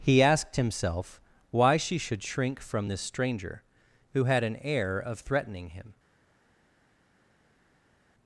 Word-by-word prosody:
He 135 -1 +7
asked 150 +3 +4
himself 95 -8 -2 0.3
why 125 +5 +6
she 165 +2 -1
should 115 -9 -5
shrink 130 0 -3
from 105 -3 -4
this 95 -2 -5
stranger 110 -3 -4 0.5
who 135 - +3
had 125 -2 +3
an 110 0 -3
air 130 -10 -1
of 115 0 -7
threatening 105 -11 -3
him. 95 +4 -17
120 Hz, 125 wpm, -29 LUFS, 100-135 Hz, 0.5 s, He